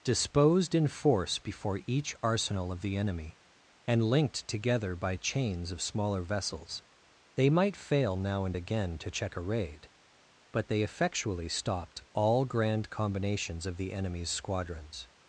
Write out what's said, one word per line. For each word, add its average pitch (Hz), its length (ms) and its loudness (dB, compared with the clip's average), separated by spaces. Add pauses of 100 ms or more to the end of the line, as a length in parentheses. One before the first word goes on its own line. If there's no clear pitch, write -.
Disposed 151 680 4
in 160 140 6
force 117 500 2
before 101 480 -4
each 139 380 -2
arsenal 104 480 0
of 90 100 -6
the 98 160 -2
enemy, 87 400 -2 (480)
and 117 240 4
linked 139 380 2
together 107 480 0
by 92 200 -2
chains 92 560 -2
of 87 80 -8
smaller 104 440 -2
vessels, 87 580 -4 (540)
they 135 160 6
might 180 240 4
fail 131 400 2
now 98 300 0
and 92 120 -2
again 87 440 -2
to - 120 -8
check - 240 -4
a 87 60 -4
raid, 90 480 -4 (640)
but 110 160 0
they 107 140 2
effectually 98 680 -2
stopped - 520 -4 (120)
all 113 320 4
grand 110 440 0
combinations 98 760 -2
of 90 100 -4
the 95 160 -4
enemy's 87 380 -4
squadrons. 87 800 -6 (180)